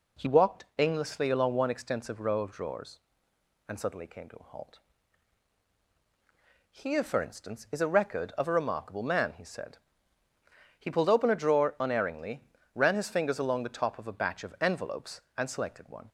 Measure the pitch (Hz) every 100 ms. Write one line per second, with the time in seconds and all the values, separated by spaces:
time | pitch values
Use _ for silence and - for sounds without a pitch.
0 | _ - 135 147 190 - - - 156 156
1 | 147 - 139 131 127 123 127 120 - 117
2 | 113 110 110 107 101 - 85 62 - -
3 | _ _ _ _ _ _ - 104 104 87
4 | 85 - 87 - - - - - _ _
5 | _ _ _ _ _ _ _ _ _ _
6 | _ _ _ _ _ _ _ - 269 302
7 | - 113 78 - - 113 - 147 160 190
8 | 202 87 87 - 147 170 139 80 - 98
9 | 123 175 101 78 82 - - - _ _
10 | _ _ _ _ _ - - _ - 165
11 | 165 233 240 196 151 147 147 - 131 120
12 | 92 80 87 143 _ _ _ 117 147 208
13 | 202 180 147 135 131 127 120 - 117 -
14 | 113 107 95 - 98 - 170 180 69 -
15 | - - _ - 131 - 95 - - 55
16 | 110